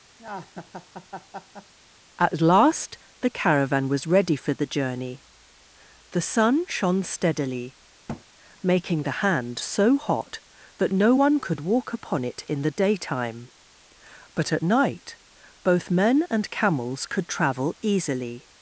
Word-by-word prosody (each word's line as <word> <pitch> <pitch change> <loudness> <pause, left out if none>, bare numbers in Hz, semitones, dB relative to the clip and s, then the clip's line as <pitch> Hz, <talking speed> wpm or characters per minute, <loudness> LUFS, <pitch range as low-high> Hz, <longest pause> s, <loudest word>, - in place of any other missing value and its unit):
At 170 -3 +1
last 195 - +5 0.2
the 250 - +1
caravan 140 - +1
was 140 +2 -2
ready 180 -3 +3
for 145 +2 -3
the 145 +1 -4
journey. 130 -1 -5 0.9
The 175 - -1
sun 240 - +3
shone 185 0 0
steadily, 135 -9 -1 0.9
making 180 -3 0
the - - -4
hand 125 -11 0
so 225 +7 +3
hot 295 - -4 0.4
that - - -1
no 210 +6 +5
one 280 +3 +4
could 165 - -5
walk 235 - -1
upon 150 - -4
it 125 - -7
in 145 -2 -4
the 155 -1 -1
daytime. 125 - -2 0.8
But 165 0 -2
at 155 +1 -1
night 275 - 0 0.4
both 180 -1 +1
men 225 - +3
and 215 -2 -2
camels 135 - -1
could 190 -3 -4
travel 135 +3 -1
easily. 135 - -2
170 Hz, 120 wpm, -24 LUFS, 135-210 Hz, 0.9 s, last